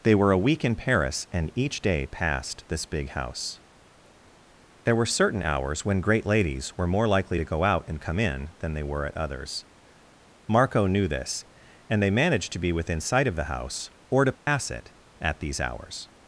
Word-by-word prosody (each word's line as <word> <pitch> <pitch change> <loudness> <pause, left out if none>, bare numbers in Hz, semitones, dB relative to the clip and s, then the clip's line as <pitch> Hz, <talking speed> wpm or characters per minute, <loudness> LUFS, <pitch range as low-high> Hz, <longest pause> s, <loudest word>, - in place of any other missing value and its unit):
They 110 -1 +7
were 100 0 +6
a 95 - +6
week 150 - +3
in 115 -3 +2
Paris - - +1
and 80 -3 -2
each 135 +2 -2
day 75 -10 +1
passed - - -3
this - - -3
big 70 -3 -5
house. - - -6 1.2
There 115 - +4
were 115 +1 +3
certain 115 -4 +3
hours 70 -2 -2
when 100 -2 +1
great 110 +4 +3
ladies 85 -11 +1
were 90 -2 -1
more 100 +6 +2
likely 95 -3 +2
to 85 - 0
go - - -1
out - - +3
and 80 - -6
come 85 +3 -5
in 80 -10 -1
than 80 -2 -5
they 75 - -5
were 75 0 -4
at 75 - -7
others. 70 -5 -6 0.8
Marco 115 -2 +4
knew 95 0 +2
this, - - -3 0.5
and 110 -2 +2
they 100 -1 +4
managed 145 - +3
to 95 - -5
be 90 0 0
within 85 -1 -2
sight - - +3
of - - -1
the - - -4
house - - -5 0.2
or 135 +2 +5
to 130 - +4
pass 145 - -1
it - - -11 0.3
at - - -2
these 70 -2 -4
hours. 60 -1 -6
95 Hz, 200 wpm, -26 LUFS, 75-110 Hz, 1.2 s, They